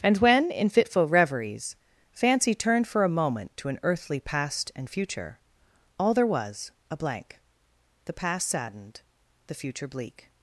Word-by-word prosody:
And 205 Hz, 0 st, +5 dB
when, 245 Hz, -, +6 dB
in 210 Hz, -8 st, 0 dB
fitful 195 Hz, -6 st, +3 dB
reveries, 135 Hz, -11 st, +2 dB, 0.4 s
fancy 245 Hz, -2 st, +3 dB
turned 230 Hz, +2 st, +2 dB
for 210 Hz, -2 st, +1 dB
a 190 Hz, -, +3 dB
moment 145 Hz, -, -2 dB
to 140 Hz, -, -7 dB
an 135 Hz, -, -6 dB
earthly 170 Hz, -5 st, -2 dB
past 145 Hz, +1 st, -3 dB
and 130 Hz, -1 st, -10 dB
future, 195 Hz, 0 st, -7 dB, 0.6 s
all 210 Hz, +5 st, +3 dB
there 245 Hz, 0 st, +4 dB
was 105 Hz, -, -4 dB, 0.2 s
a -, -, -7 dB
blank -, -, -7 dB, 0.7 s
the -, -, -8 dB
past 175 Hz, 0 st, -2 dB
saddened, 105 Hz, -2 st, -6 dB, 0.5 s
the -, -, -9 dB
future 140 Hz, +1 st, -8 dB
bleak. 130 Hz, -4 st, -12 dB
170 Hz, 155 wpm, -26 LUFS, 130-215 Hz, 0.7 s, when